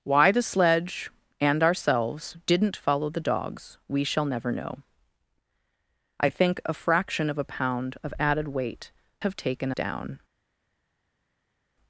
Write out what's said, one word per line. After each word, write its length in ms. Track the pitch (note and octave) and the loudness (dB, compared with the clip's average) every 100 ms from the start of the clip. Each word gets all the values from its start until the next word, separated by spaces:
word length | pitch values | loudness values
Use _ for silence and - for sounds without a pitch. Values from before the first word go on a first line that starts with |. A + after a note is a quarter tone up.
Why 280 | - C#3 D#3+ | 2 6 6
the 100 | A3 | 6
sledge 720 | - G3 F3 E3 F3+ - - _ _ _ | 0 4 4 4 0 -10 -14 _ _ _
and 220 | D3 D3+ | 2 4
ourselves 760 | E3 F3+ - B2 A#2 D3+ - E3+ | 2 2 2 2 0 -6 -12 -10
didn't 300 | - F3 G#3 | 0 2 2
follow 340 | - - C#3+ D3+ | 0 -2 0 -2
the 100 | D#3+ | -4
dogs 580 | D3+ G#2+ F2 - - - - | -2 -2 -4 -10 -16 -20 -6
we 160 | C#3 | -4
shall 220 | C#3 - | 0 0
never 260 | D3 B2 B2 | 0 -2 -4
know. 280 | A2 - - _ _ _ _ _ _ _ _ _ _ _ _ _ _ | -4 -6 -10 _ _ _ _ _ _ _ _ _ _ _ _ _ _
I 100 | C#3+ | -2
think 300 | - F3+ F3+ | 2 2 2
a 80 | - | -4
fraction 560 | D#3 - E3 - - D3+ | -4 2 2 0 -2 -2
of 80 | D3 | -2
a 60 | |
pound 540 | C#3 - B2+ B2 B2+ - | -6 -2 -2 0 -4 -6
of 100 | D3 - | -10 -2
added 280 | D3+ D3 D3+ | 0 0 -2
weight 440 | C#3 A#2+ - - _ _ _ | -4 -4 -6 -18 _ _ _
have 140 | G3+ | -6
taken 360 | - - B2+ C3 | -2 -4 -2 -4
down. 460 | C3 - - - C3+ _ _ _ _ _ _ _ _ _ _ _ _ _ _ _ _ | -2 -4 -6 -8 -12 _ _ _ _ _ _ _ _ _ _ _ _ _ _ _ _